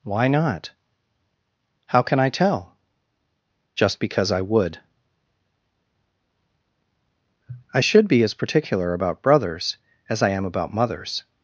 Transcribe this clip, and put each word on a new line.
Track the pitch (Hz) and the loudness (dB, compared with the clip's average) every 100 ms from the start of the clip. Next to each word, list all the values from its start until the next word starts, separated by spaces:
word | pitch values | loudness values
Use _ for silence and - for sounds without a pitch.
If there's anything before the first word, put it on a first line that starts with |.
"Why | 107 104 127 | -4 0 2
not?"" | 143 160 87 - _ _ _ _ _ _ _ _ _ _ _ _ | 2 0 -4 -10 _ _ _ _ _ _ _ _ _ _ _ _
How | 127 | 0
can | 127 135 | 2 0
I | 131 | 0
tell? | - 190 127 92 _ _ _ _ _ _ _ _ _ _ | 2 0 0 -6 _ _ _ _ _ _ _ _ _ _
Just | - 101 - | 0 0 0
because | 110 - 98 | -4 -2 -2
I | 92 | -2
would. | 95 110 87 80 _ _ _ _ _ _ _ _ _ _ _ _ _ _ _ _ _ _ _ _ _ _ _ _ _ _ - 123 _ | 0 0 0 -6 _ _ _ _ _ _ _ _ _ _ _ _ _ _ _ _ _ _ _ _ _ _ _ _ _ _ -20 -20 _
I | 127 | -2
should | 135 214 214 | 4 4 4
be | 123 | 2
as | 110 | 2
particular | - 113 156 - 98 87 | 0 -2 -2 -2 -4 -2
about | 87 92 82 | -2 -4 -2
brothers | 131 147 98 82 - - _ _ _ | 2 4 2 -6 -10 -12 _ _ _
as | 110 | -2
I | 104 | 0
am | 98 | 0
about | 98 90 82 | -4 -4 -4
mothers. | 104 117 87 90 - - _ | -2 -2 -4 -10 -14 -14 _